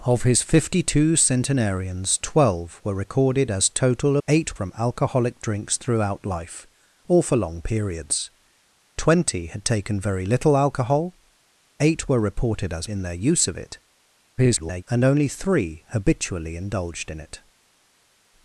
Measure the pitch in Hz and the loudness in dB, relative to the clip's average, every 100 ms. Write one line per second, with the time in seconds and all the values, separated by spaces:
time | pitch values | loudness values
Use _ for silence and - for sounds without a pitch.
0 | - 123 127 120 - 160 - 185 - 147 | 0 2 4 2 4 2 4 0 2 2
1 | 156 160 - 127 120 139 107 95 92 92 | 4 2 2 0 0 0 0 -2 -4 -6
2 | 92 - - 156 127 87 85 - 104 98 | -4 -4 0 4 4 2 -6 -8 -6 -4
3 | 98 - 135 127 131 98 - - 131 123 | -2 0 2 2 0 0 0 2 0 2
4 | 143 143 - 156 160 - 92 - 120 - | 2 0 2 2 2 -8 -8 -2 -4 0
5 | 139 131 120 - - 104 110 - - 113 | 0 0 0 -4 -4 -4 -4 -6 0 0
6 | 101 101 104 87 82 - - _ _ _ | 0 -4 -6 -6 -8 -18 -20 _ _ _
7 | - 175 - 131 87 85 - 110 104 82 | 2 2 4 0 -2 -6 -4 -2 -2 -6
8 | 76 - - _ _ _ _ _ _ - | -6 -6 -6 _ _ _ _ _ _ -2
9 | - 170 160 92 82 104 - 110 - 104 | 2 4 2 -4 -8 -8 -2 -2 -2 -4
10 | 101 95 92 127 156 139 143 - 113 143 | -2 -4 0 2 4 4 2 0 0 0
11 | 175 _ _ _ _ _ _ _ 151 160 | -2 _ _ _ _ _ _ _ 2 2
12 | - 127 104 - 120 104 92 82 82 101 | 0 2 2 0 -2 -2 -4 -6 -6 -6
13 | 90 87 120 175 - 85 - - _ _ | -6 -2 0 2 0 -4 -14 -18 _ _
14 | _ _ _ - 127 101 82 90 - 120 | _ _ _ 2 2 4 -4 -10 -2 2
15 | 131 143 143 - 196 180 85 76 _ 113 | 4 4 0 -2 0 0 0 -8 _ -2
16 | 101 156 - 92 80 85 98 101 87 80 | 0 0 -4 -6 -6 -8 -6 -4 -6 -8
17 | - 78 76 - _ _ _ _ _ _ | -10 -12 -14 -20 _ _ _ _ _ _
18 | _ _ _ _ | _ _ _ _